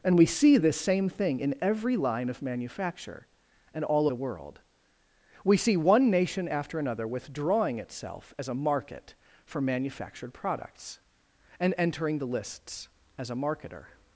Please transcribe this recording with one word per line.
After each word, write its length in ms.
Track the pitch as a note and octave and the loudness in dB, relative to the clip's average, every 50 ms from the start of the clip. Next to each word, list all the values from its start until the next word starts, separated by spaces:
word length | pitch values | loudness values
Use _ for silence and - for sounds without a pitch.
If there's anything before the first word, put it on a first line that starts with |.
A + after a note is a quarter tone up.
| - | 4
And 140 | F#3+ F#3 | 6 8
we 80 | F3 E3 | 8 8
see 320 | E3+ - - C#4+ D4 C#4+ | 6 6 6 8 8 8
this 220 | A3 D#3 D#3+ - - | 8 6 4 2 2
same 300 | - G3+ F#3 F#3+ F#3+ F#3 | 0 0 0 0 0 -2
thing 300 | - - G3+ F3 C#3 B2 | -2 -2 -2 -2 -2 0
in 160 | B2+ C#3+ C3+ - | -2 -2 -2 0
every 340 | F3+ G3 A3 A3 G#3+ B3+ B3+ | -2 -2 -2 -2 -2 -2 -2
line 340 | G3+ C#3 B2 A2+ A#2+ B2+ B2 | 0 0 0 -2 -2 -4 -6
of 120 | B2 - | -6 -6
manufacture, 840 | C#3+ C3 B2 B2 A#2+ B2 - - F#3+ F3 - - - - E2 C#2 - _ _ _ _ _ _ _ _ _ - | -6 -6 -6 -6 -6 -8 -8 -6 -6 -6 -6 -10 -14 -14 -14 -16 -18 _ _ _ _ _ _ _ _ _ -8
and 120 | D#3 D#3 | -6 -2
all 220 | - D3+ D3+ D3+ | 0 2 2 2
the 100 | D3+ B2+ | 2 0
world. 440 | A#2 C3+ C3 G2+ D#2+ D2 D2 - - _ _ _ _ _ _ _ _ _ _ _ _ _ _ - - - | -2 -6 -6 -6 -8 -12 -16 -18 -20 _ _ _ _ _ _ _ _ _ _ _ _ _ _ -20 -2 4
We 140 | F#3 G3+ | 4 4
see 180 | F#3 - A#3 G3+ | 4 4 2 2
one 340 | E3+ D3+ F3 G3+ B3+ C4+ A#3+ | 4 6 6 6 6 6 4
nation 380 | F#3+ F3+ F#3 F3 - G3 F3+ | 4 4 2 0 -2 -6 -4
after 300 | D#3 C#3+ D3 C#3+ - - | -2 -4 -4 -4 -4 -6
another 300 | D#3+ D3 C3 A#2 A2 A2+ | -4 -4 -4 -4 -4 -4
withdrawing 720 | A2 B2 B2+ - - C3 D3+ C#3+ D#3+ G3 A3+ G#3 D3+ A#2+ A2+ | -4 -6 -6 -8 -8 -8 -4 0 0 2 2 2 0 -2 -4
itself 540 | F#2 - - - - F#2 F2 - - - - | -8 -10 -12 -12 -10 -10 -12 -12 -14 -14 -12
as 100 | - C3 | -10 -6
a 60 | B2+ A#2+ | -6 -4
market 600 | C3 D3 D3+ C#3+ C3+ - - - - _ - - _ _ _ - _ _ | -2 0 0 0 0 -2 -6 -16 -16 _ -20 -20 _ _ _ -20 _ _
for 160 | - - D3 | -8 -4 -2
manufactured 720 | C3+ C3 C3 B2+ C3+ C#3 C3 - F#2+ - - - - B2 | 0 0 0 -2 -2 -4 -6 -8 -12 -12 -10 -12 -14 -14
products, 680 | - - - G3 D#3+ - - - _ - - - - _ _ _ _ _ _ _ _ _ _ _ - - | -12 -8 -4 -4 -4 -4 -6 -14 _ -18 -16 -16 -18 _ _ _ _ _ _ _ _ _ _ _ -6 -2
and 140 | F3 F#3 - | 0 0 0
entering 420 | - F3 E3+ - C#3+ E3 D3+ D#3 D3 | 2 0 -2 0 -2 -4 -2 -2 -2
the 60 | C#3 | -2
lists 600 | B2 B2 A2+ F#2+ - - - _ - - - - - _ _ _ _ _ | -2 -4 -4 -4 -6 -14 -16 _ -14 -14 -14 -14 -18 _ _ _ _ _
as 120 | - B2+ A2+ | -10 -8 -6
a 60 | A#2+ | -6
marketer. 500 | B2 C#3+ D3 D3+ - - - F#2+ D#2 - - - _ _ _ _ | -4 -2 -4 -4 -6 -8 -14 -14 -16 -18 -20 -20 _ _ _ _